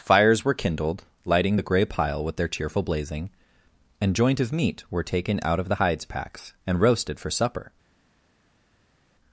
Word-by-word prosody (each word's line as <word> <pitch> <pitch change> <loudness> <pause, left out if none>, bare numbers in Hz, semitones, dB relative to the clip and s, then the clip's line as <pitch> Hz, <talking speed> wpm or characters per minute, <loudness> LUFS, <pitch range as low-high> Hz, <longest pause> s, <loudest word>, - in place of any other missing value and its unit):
Fires 110 +1 +6
were 140 0 +2
kindled, 80 0 -3 0.2
lighting 95 +4 +3
the 100 - +2
grey 95 +2 +3
pile 75 -7 -2
with 80 -1 -5
their 85 -2 -1
cheerful 80 +4 -3
blazing; 75 0 -5 0.7
and 95 -3 +1
joint 130 +4 +3
of 130 -1 0
meat 160 +1 -1
were 85 -1 -2
taken 95 +3 -2
out 85 +3 +1
of 90 - -5
the - - +1
hides - - +1
packs - - -10
and 90 -1 0
roasted 115 0 +3
for - - -7
supper. - - -2
90 Hz, 165 wpm, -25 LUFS, 80-110 Hz, 0.7 s, Fires